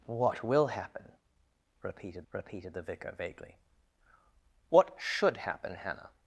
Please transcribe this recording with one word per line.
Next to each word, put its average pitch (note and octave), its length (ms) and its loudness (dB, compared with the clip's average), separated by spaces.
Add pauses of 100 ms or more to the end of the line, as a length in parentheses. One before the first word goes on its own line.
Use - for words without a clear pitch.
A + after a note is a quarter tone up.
"What A#2 380 2
will C3+ 240 6
happen?" G#2 440 -8 (680)
repeated F#2 500 -10
repeated F#2 420 -10
the F2+ 80 -6
vicar - 360 -10
vaguely. - 400 -10 (1120)
"What E3+ 280 8
should - 400 2
happen, - 380 -6
Hannah?" - 340 -8 (160)